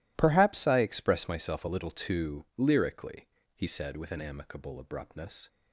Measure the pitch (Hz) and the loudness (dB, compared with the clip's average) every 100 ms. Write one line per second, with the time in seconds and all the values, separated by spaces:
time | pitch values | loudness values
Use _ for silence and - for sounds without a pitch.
0 | _ - 160 160 208 - 151 127 110 - | _ 2 4 6 4 4 4 4 4 0
1 | - 87 - 82 - 80 85 92 85 - | 2 2 0 -4 -4 -4 -4 -4 -4 -8
2 | - 87 78 73 - - 139 143 73 - | -2 -2 -2 -6 -12 0 4 4 2 -4
3 | - - _ _ _ _ 85 - 73 73 | -14 -14 _ _ _ _ -4 -2 -4 -8
4 | - 87 76 71 - 73 73 65 - 69 | -8 -8 -8 -10 -12 -12 -10 -12 -10 -10
5 | 69 - 80 - - _ _ | -10 -12 -10 -10 -12 _ _